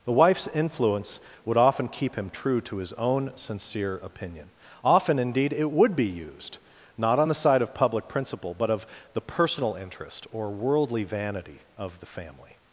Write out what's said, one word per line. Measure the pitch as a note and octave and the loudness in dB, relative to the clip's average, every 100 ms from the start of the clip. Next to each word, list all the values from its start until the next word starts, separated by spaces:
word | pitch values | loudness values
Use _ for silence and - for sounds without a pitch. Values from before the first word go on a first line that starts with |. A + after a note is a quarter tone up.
The | - | 2
wife's | A#2+ E3+ F#3 - | 6 6 6 -2
influence | D3+ D#3+ - A2+ G2+ G2+ - - - | -2 -2 2 2 2 -4 -14 -18 -10
would | - A#2 | 0 6
often | B2+ C3+ B2 | 6 4 -6
keep | - C3+ | -2 -4
him | - F#2+ | -4 -8
true | - C3+ B2 | -4 0 0
to | A2 G2 | -2 -6
his | F#2 | -6
own | - A#2+ C3+ C3 | -2 0 0 -2
sincere | - - G#2 - A2 G2 F#2 | -8 -10 -8 -6 -4 -4 -4
opinion. | F#2 - F2+ E2 D2+ _ - - | -10 -10 -12 -10 -18 _ -20 -2
Often, | B2+ F3 F3+ C#3 | 4 4 4 0
indeed, | B2 B2 C#3+ | 0 0 0
it | D3 D3+ | 0 -2
would | D3 A3+ | 4 4
be | D#3 | 4
used, | G#2+ F2 D#2 C2+ - - _ - - - | 0 -2 -10 -14 -16 -16 _ -20 -20 -2
not | A2+ B2 | 2 2
on | D#3 | 2
the | |
side | D3 D3+ C3 | 2 4 4
of | A2+ | 2
public | - B2+ A2 - | 2 2 2 -4
principle, | C#3+ - A2 F2+ | -6 -6 -8 -8
but | F2 A2+ | -2 0
of | G#2+ - - - | 0 -4 -20 -8
the | A2+ | -6
personal | - - - - A#2+ | -4 0 0 2 -2
interest | F#2+ F#2+ - - - - | -4 -10 -12 -14 -14 -10
or | A2+ G#2+ | -8 -6
worldly | G2+ B2 D3+ D3 A#2 | -2 0 2 2 -2
vanity | F#2+ G#2+ G#2 G2+ - C#2+ _ - | -2 -2 -4 -4 -10 -18 _ -10
of | F#2+ F2 | -10 -10
the | |
family. | - - E2 C#2 - - _ | -14 -12 -14 -16 -20 -20 _